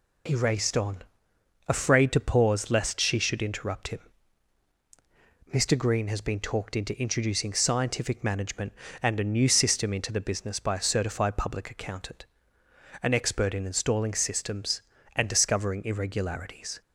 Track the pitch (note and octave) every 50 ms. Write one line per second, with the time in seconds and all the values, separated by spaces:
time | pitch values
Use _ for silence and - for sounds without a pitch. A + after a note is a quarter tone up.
0 | _ _ _ _ _ - D3 A#2 B2 A#2 A2+ G#2 - - - A#2 G2+ G2+ F#2+ F#2
1 | - _ _ _ _ _ _ _ _ _ _ _ _ - C3+ - - - C3+ C3
2 | C3+ C3 - D3 - - - B2 A#2 G#2+ G#2 G2+ - - A#2+ A2 - - - -
3 | - - - A2+ - - - A2 A2 G#2 G#2 - - G2+ F#2+ - - - A2+ -
4 | - - _ _ _ _ _ _ _ _ _ _ _ _ _ _ _ _ - _
5 | _ _ _ _ _ _ _ _ - - - C3 - - D3+ B2+ B2 A#2+ A#2 A2+
6 | A2 G#2 A2 G#2 - - G#2+ G2+ - - - A2 G#2 - - A2+ G#2 - G#2+ -
7 | B2+ A2+ - B2 A2+ A2 G2+ - - G#2+ G2+ - - - A#2+ B2 B2+ B2 - -
8 | B2 - A#2+ - - A2 G2 G2 G2+ - - - G#2 G#2 - - - - - -
9 | - A#2+ A2 G#2 G2+ G#2 G#2+ A2+ B2+ B2+ - - - - - - - G#2 G2 F#2+
10 | - - G#2+ G#2 G2 - F#2+ - - G#2 G2+ - _ G#2+ G2 F#2 - - - A2+
11 | G#2 G#2 - - G#2+ G#2 G#2+ - - - - G2 - - - - - - F#2+ F#2
12 | - - - _ - _ _ _ _ _ _ _ _ _ _ - - - - -
13 | - A#2 A#2+ A#2 - - - - G#2 G2 G2 G2 F#2+ F#2+ F#2 - - - A2+ G#2+
14 | A2 A2 G#2 - - - B2 - - - G#2 G2+ G2+ - - - _ _ _ _
15 | _ - - - A#2+ G2+ A2 - - - A2 G2+ G#2 G2+ F#2+ G2 - A2 G#2 G#2
16 | G2 F#2+ G2 G#2+ F#2+ F2 D#2+ F2 - - - - - - - - _ _